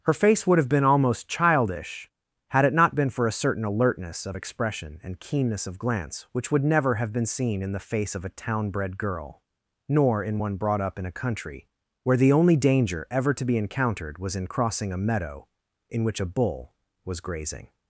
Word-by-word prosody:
Her 160 Hz, -, +4 dB
face 205 Hz, +3 st, +4 dB
would 180 Hz, -1 st, +6 dB
have 150 Hz, -6 st, +3 dB
been 145 Hz, 0 st, +4 dB
almost 135 Hz, -5 st, +4 dB
childish 150 Hz, -, +1 dB, 0.4 s
had 135 Hz, +1 st, +5 dB
it 140 Hz, -, +3 dB
not 165 Hz, +1 st, +5 dB
been 145 Hz, -2 st, +2 dB
for 120 Hz, 0 st, 0 dB
a 110 Hz, -, -2 dB
certain 130 Hz, -6 st, -1 dB
alertness 105 Hz, -5 st, -1 dB
of 95 Hz, 0 st, -7 dB
expression 95 Hz, -, -6 dB
and 90 Hz, 0 st, -11 dB
keenness 125 Hz, -9 st, -2 dB
of 95 Hz, -1 st, -10 dB
glance 115 Hz, -8 st, -4 dB
which 125 Hz, 0 st, -4 dB
would 145 Hz, -2 st, +2 dB
never 150 Hz, -4 st, +3 dB
have 115 Hz, -1 st, -3 dB
been 120 Hz, -1 st, -1 dB
seen 110 Hz, -3 st, -2 dB
in 95 Hz, 0 st, -5 dB
the 100 Hz, -, -5 dB
face 105 Hz, 0 st, -4 dB
of 95 Hz, -2 st, -8 dB
a 95 Hz, -, -7 dB
town 110 Hz, +1 st, -4 dB
bred 95 Hz, -1 st, -5 dB
girl, 90 Hz, -8 st, -7 dB, 0.4 s
nor 135 Hz, -8 st, +3 dB
in 105 Hz, -1 st, -3 dB
one 105 Hz, -2 st, -3 dB
brought 105 Hz, 0 st, -1 dB
up 95 Hz, +1 st, -5 dB
in 90 Hz, -, -6 dB
a 90 Hz, -, -7 dB
country 105 Hz, -, -7 dB, 0.4 s
where 130 Hz, 0 st, +4 dB
the 135 Hz, +2 st, +7 dB
only 165 Hz, +3 st, +6 dB
danger 130 Hz, -, +2 dB
ever 135 Hz, +3 st, +1 dB
to 130 Hz, -, -5 dB
be 125 Hz, -2 st, +1 dB
encountered 100 Hz, -, -3 dB
was 95 Hz, 0 st, -5 dB
in 95 Hz, -1 st, -4 dB
crossing 110 Hz, -2 st, -2 dB
a 90 Hz, -, -6 dB
meadow 95 Hz, -9 st, -3 dB, 0.4 s
in 115 Hz, -1 st, -2 dB
which 110 Hz, -3 st, -2 dB
a 100 Hz, -, -2 dB
bull 75 Hz, -7 st, -3 dB, 0.3 s
was 90 Hz, -2 st, -7 dB
grazing. 80 Hz, -4 st, -7 dB
110 Hz, 210 wpm, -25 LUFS, 95-130 Hz, 0.4 s, the